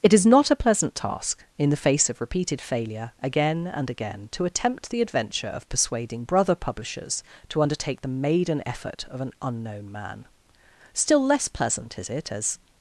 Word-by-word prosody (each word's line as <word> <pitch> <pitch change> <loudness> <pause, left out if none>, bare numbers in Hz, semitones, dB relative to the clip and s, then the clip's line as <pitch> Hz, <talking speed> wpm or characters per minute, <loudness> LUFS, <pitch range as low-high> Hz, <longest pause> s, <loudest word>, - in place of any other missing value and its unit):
It 215 0 +10
is 215 - +7
not 270 +6 +9
a 295 - +6
pleasant 225 -6 +2
task, - - -3
in 145 -1 +3
the 145 - -1
face 145 -1 +6
of 120 - -8
repeated 155 +3 -3
failure, 115 -2 -5
again 155 +6 0
and 145 -7 -5
again 105 -3 -8
to 180 - -2
attempt 245 +8 -1
the 240 -1 -1
adventure 115 - -1
of - - -10
persuading 120 0 0
brother 185 - +3
publishers - - -6 0.2
to 155 - +1
undertake 150 -2 -1
the 135 - -5
maiden 150 +4 +1
effort 125 - -8
of 130 - -10
an 130 - -6
unknown 110 -5 -7
man. 105 +3 -12 0.7
Still 295 -3 +5
less 285 0 +3
pleasant - - -2
is - - -8
it, - - -6
as - - -1
145 Hz, 180 wpm, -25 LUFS, 120-180 Hz, 0.7 s, It